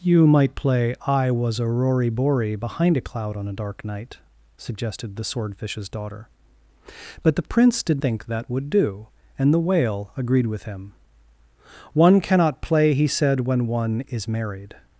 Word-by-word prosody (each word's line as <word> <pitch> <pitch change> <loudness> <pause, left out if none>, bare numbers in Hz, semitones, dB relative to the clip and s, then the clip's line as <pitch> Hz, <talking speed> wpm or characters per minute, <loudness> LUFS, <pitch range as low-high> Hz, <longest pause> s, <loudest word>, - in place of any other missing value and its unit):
"You 175 -2 +6
might 145 -3 +5
play 125 -3 0
I 135 -2 +2
was 120 -2 -1
a 120 - -1
Rory 125 +1 +1
Bory 120 -2 0
behind 160 - 0
a - - -2
cloud 105 -4 -7
on 100 0 -7
a 100 - -7
dark 100 0 -9
night," 105 +3 -9 0.4
suggested 110 -2 -8
the 110 - -7
swordfish's 105 -3 -6
daughter. 105 0 -10 0.9
But 160 -2 +3
the - - -2
Prince 235 -1 +3
did 155 -3 -1
think 115 -6 -3
that 115 +1 -6
would 135 +3 -4
do, 110 - 0 0.3
and 140 +2 +4
the 165 - +4
whale 120 - 0
agreed 130 -1 +1
with 110 -2 -6
him. 100 -2 -11 1.0
"One 175 +5 +7
cannot 170 -6 +2
play," 155 -2 +3
he 150 +2 +2
said, 135 -1 +1
"when 125 -1 0
one 115 +1 -2
is 115 -4 -6
married." 105 -3 -6
120 Hz, 170 wpm, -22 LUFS, 110-145 Hz, 1.0 s, One